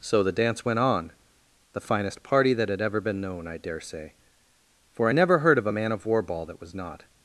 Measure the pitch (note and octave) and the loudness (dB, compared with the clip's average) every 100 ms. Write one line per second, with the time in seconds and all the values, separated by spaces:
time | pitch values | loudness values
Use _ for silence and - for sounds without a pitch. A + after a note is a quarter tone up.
0 | - G#2+ F#2+ F2+ A#2 A2+ A#2+ A2+ C3 G2+ | 2 2 2 2 0 0 -2 0 2 2
1 | E2 - _ _ _ _ _ - - G#2+ | -2 -16 _ _ _ _ _ -12 -2 -2
2 | G2+ - - C#3 C3 A#2 G#2 G2 G#2+ G#2 | -2 -8 0 4 4 2 0 0 -2 -2
3 | G#2 G2 G2 F2+ E2 D#2+ F2+ D#2+ - D#2+ | -2 -4 -6 -8 -10 -10 -8 -8 -10 -12
4 | D#2 _ _ _ _ _ _ _ _ - | -14 _ _ _ _ _ _ _ _ -2
5 | A2+ C#3 F3+ E3+ D#3+ C3+ G#2 G#2+ A2 G#2+ | 2 4 4 4 4 4 2 -2 -2 -4
6 | A2 A2+ F#2 E2 D#2+ E2 E2 F#2+ F2 D2 | 0 0 0 -6 -8 -12 -12 -12 -12 -14
7 | - _ | -20 _